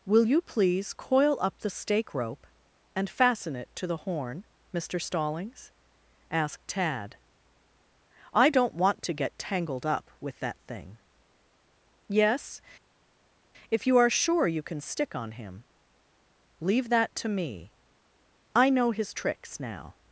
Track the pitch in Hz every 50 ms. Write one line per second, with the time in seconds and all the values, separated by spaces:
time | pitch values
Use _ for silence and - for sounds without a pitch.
0 | _ 185 208 226 233 214 269 330 - - - 240 196 180 175 185 196 - - -
1 | - - 262 262 285 294 294 - - 190 _ _ - 202 - - - - 208 214
2 | 226 - - 139 117 113 127 - - - _ _ _ _ _ _ _ _ _ 190
3 | 196 - - - 254 247 233 - - 170 135 123 123 _ _ - - 170 170 156
4 | - 196 175 156 131 120 127 175 214 _ _ _ _ _ - 175 - - - 175
5 | - - - 165 151 151 151 160 190 233 262 - - - _ _ _ _ _ _
6 | _ _ _ _ _ _ 170 165 156 147 - - _ - - 196 180 165 139 117
7 | 101 107 - _ _ _ _ _ _ _ _ _ _ _ _ _ _ _ _ _
8 | _ _ _ - - - - 214 254 311 277 262 247 233 - 165 180 196 208 -
9 | - - 165 143 139 - _ - - - 202 185 175 156 135 127 - 156 147 -
10 | _ - - _ 143 143 - _ 143 120 - _ _ - 123 104 73 87 107 -
11 | _ _ _ _ _ _ _ _ _ _ _ _ _ _ _ _ _ _ _ _
12 | _ - 202 208 214 208 240 294 - - - - _ - - - _ _ _ _
13 | _ _ _ _ _ _ _ _ _ _ _ - - _ 226 214 - 254 254 247
14 | 240 240 - - - - 339 349 262 175 165 156 151 - 165 151 - - - -
15 | 294 - - 135 113 110 107 113 113 98 92 98 - _ _ _ _ _ _ _
16 | _ _ _ _ _ _ _ _ _ _ _ _ 156 180 214 247 247 226 240 233
17 | 226 - _ - - 220 208 196 175 139 107 85 85 107 _ _ _ _ _ _
18 | _ _ _ _ _ _ _ _ _ _ _ 226 254 277 262 254 247 240 214 202
19 | 208 - - - - 175 - _ - - - - 139 117 104 80 67 73 - _
20 | _ _